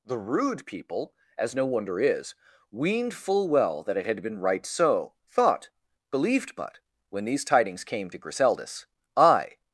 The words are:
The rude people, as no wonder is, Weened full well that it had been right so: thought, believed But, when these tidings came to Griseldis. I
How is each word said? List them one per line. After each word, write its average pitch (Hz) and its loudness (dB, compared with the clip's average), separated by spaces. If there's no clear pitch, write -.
The 120 -4
rude 165 -2
people, 98 -8
as 120 -4
no 131 0
wonder 104 -2
is, 101 0
Weened 208 -2
full 196 -2
well 92 2
that 98 -2
it 92 -2
had 104 -4
been 107 -6
right 95 0
so: 127 0
thought, - 2
believed 202 0
But, - -10
when 101 -4
these 135 -2
tidings 101 2
came 101 -8
to 85 -12
Griseldis. - -2
I 135 4